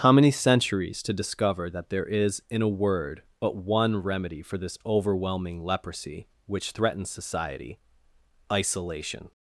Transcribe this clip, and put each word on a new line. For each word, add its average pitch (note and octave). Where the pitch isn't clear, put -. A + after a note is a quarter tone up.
How C3
many C#3+
centuries A#2
to A2+
discover F#2+
that F2
there F#2+
is, G#2
in A2+
a G#2+
word, F#2
but -
one G#2+
remedy F2+
for F#2+
this F2+
overwhelming F#2+
leprosy E2+
which G2
threatens G#2+
society, -
isolation! F2